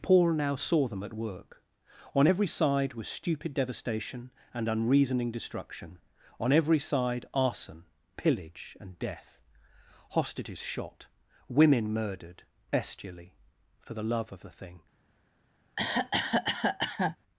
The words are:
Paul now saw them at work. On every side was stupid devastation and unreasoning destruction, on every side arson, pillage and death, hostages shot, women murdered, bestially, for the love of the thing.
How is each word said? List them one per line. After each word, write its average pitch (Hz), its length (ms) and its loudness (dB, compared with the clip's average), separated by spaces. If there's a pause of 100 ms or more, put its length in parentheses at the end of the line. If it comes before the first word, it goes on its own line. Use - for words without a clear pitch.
Paul 175 320 6
now 147 220 2
saw 143 320 2
them 101 160 -4
at 104 100 -8
work. 107 500 -8 (520)
On 139 120 8
every 185 220 4
side 139 460 2
was 117 140 -6
stupid 156 460 -4
devastation 123 800 -4 (220)
and 117 140 0
unreasoning 120 640 4
destruction, 90 680 -8 (400)
on 123 140 4
every 156 260 4
side 123 540 -2
arson, 120 520 -2 (320)
pillage 95 640 -2
and 95 180 -12
death, - 420 -8 (680)
hostages - 480 -2
shot, - 480 -8 (400)
women 123 460 4
murdered, 98 500 -6 (300)
bestially, 90 600 -6 (480)
for - 120 -14
the 107 100 -4
love 113 300 -2
of 92 80 -14
the 90 100 -14
thing. 90 300 -14 (2500)